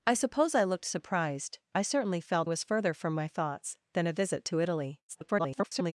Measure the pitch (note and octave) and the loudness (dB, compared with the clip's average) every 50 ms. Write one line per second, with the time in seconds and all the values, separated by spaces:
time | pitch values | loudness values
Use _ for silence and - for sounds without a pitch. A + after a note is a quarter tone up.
0 | _ A#3 B3 - - B3 - C#4 D#4 E4 - B3 G3+ F#3 F#3 F3+ - - - E3+ | _ 4 4 4 2 0 2 2 2 4 4 4 4 4 0 -2 -4 -4 -4 -6
1 | - - G3 F3 E3 D3+ C#3 C#3 - - - - _ _ - F#3+ G3+ - - C#4 | -4 -2 -2 0 0 -2 -2 -6 -8 -10 -12 -16 _ _ -2 -2 0 2 0 0
2 | A#3+ G3+ F3+ E3+ - - F#3 E3 E3 E3 E3 E3 - - G#3+ A3 G3+ F3 D#3 - | 2 2 -2 -2 -2 0 0 0 2 0 -2 -4 -2 0 0 0 2 0 -2 0
3 | - E3 D#3 D#3 D#3 D#3 _ - D#3+ D3+ C#3 - - - - _ _ _ _ F3 | -2 -2 -2 -2 -2 -4 _ -2 -2 -2 -4 -6 -10 -12 -14 _ _ _ _ 0
4 | E3+ E3+ D#3+ F3 G3 - E3 C#3 _ - F3 D#3+ E3+ F3+ E3+ D#3 C#3+ C3+ C#3+ _ | 0 0 0 0 0 0 0 -4 _ -2 0 0 2 2 0 -2 -2 -4 -8 _
5 | _ - - _ - - G#3 G3+ E3 C#3 C3 - G3+ - - - F3+ E3+ - | _ -20 -16 _ -4 -2 0 0 0 0 0 -2 -4 -2 -2 -2 -2 -2 -2